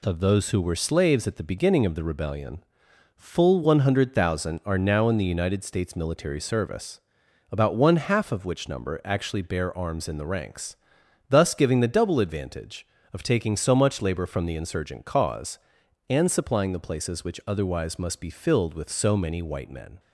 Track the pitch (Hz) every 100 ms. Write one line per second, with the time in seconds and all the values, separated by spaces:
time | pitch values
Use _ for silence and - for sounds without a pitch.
0 | - 82 95 104 - 104 87 82 - 160
1 | 180 135 107 - 80 95 185 180 101 80
2 | 80 76 76 71 67 90 _ _ _ _
3 | _ _ - - 175 190 156 151 135 131
4 | 131 110 87 80 82 82 104 95 98 104
5 | 113 110 95 85 90 98 - 98 90 87
6 | 80 82 76 71 - 113 92 - - -
7 | _ _ _ _ _ 98 107 104 147 170
8 | - 202 202 101 90 82 - 69 62 80
9 | - 101 - 104 87 90 90 90 87 80
10 | 82 76 76 92 57 - - - _ _
11 | _ _ _ 139 170 - 135 127 120 208
12 | 226 147 92 78 65 - 50 - - _
13 | _ - - 120 110 101 - 131 135 -
14 | 98 90 87 - 85 80 82 87 76 67
15 | - 143 82 53 - - _ _ _ _
16 | _ 131 180 - - 110 98 90 - 80
17 | - 87 87 - - 101 95 87 82 -
18 | 87 - 85 - - 139 82 78 76 -
19 | 104 104 82 85 82 69 67 67 - -
20 | _